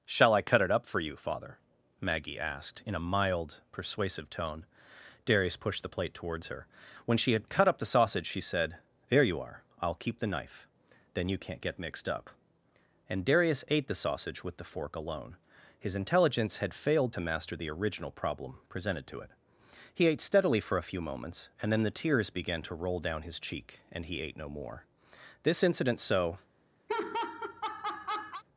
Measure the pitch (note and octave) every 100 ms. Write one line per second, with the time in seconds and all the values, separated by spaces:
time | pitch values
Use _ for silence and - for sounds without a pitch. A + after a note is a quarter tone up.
0 | - - B2 G#2 - A#2 F#2 A2+ - G2
1 | D#2 C#2 - D2+ - - _ _ _ _
2 | F#2+ E2 D2 C#2+ D#2 C#2+ - - - F2
3 | E2+ G2 G2 F2+ D#2+ - _ - F2 -
4 | G2 - D2+ - D#2+ D#2 - _ - -
5 | - - - G#2+ F2+ - G#2+ - F#2 -
6 | E2+ - F2 E2 - - - - - -
7 | - A#2 - A2 - - F#3+ - - B2
8 | A2 F#2+ - G2 - F2 D#2+ E2+ _ _
9 | _ C3 A#2+ D#2 B1+ - _ _ F2 E2
10 | A#2 A2+ G#2+ D#2+ - - - _ _ -
11 | _ - F2+ F#2+ - E2+ F2 - E2 -
12 | - A#1 - _ _ _ _ _ _ _
13 | _ F#2+ F#2 E3 E3+ C#3+ - D3+ C3+ F#2
14 | E2 C#2+ - D2+ F2+ - F2 - D2 E2
15 | D#2 D2+ A1+ F2+ _ - - _ G#2 F#2+
16 | G2 F3 E3 A#2+ G#2+ - G2 - - D#3
17 | B2+ - E2 D#2+ - E2 D#2+ D#2+ G#2 -
18 | D2+ - E2 D2 C2 C2 _ F#2 F#2+ D#2+
19 | C#2 C2 - _ _ _ - - - -
20 | E3+ D3+ - G3+ F#3 A2 - F#2 - F#2
21 | D#2+ C2 C#2 - - - G#2+ A2 G#2+ -
22 | D#3+ C3+ G2 F2+ E2+ E2 - D#2+ F2+ F2+
23 | D#2+ D#2+ D#2+ - - C#2+ - - _ -
24 | E2 D#2+ D2+ - D2+ D2 B1 - _ _
25 | _ - - - D3+ E3+ F3+ E3 B2+ A2+
26 | - G2 E2+ F#2 _ _ _ _ _ A4
27 | - A4+ A4+ - G#4 - G#4 - D#4 G#4
28 | - G#4+ - G4 _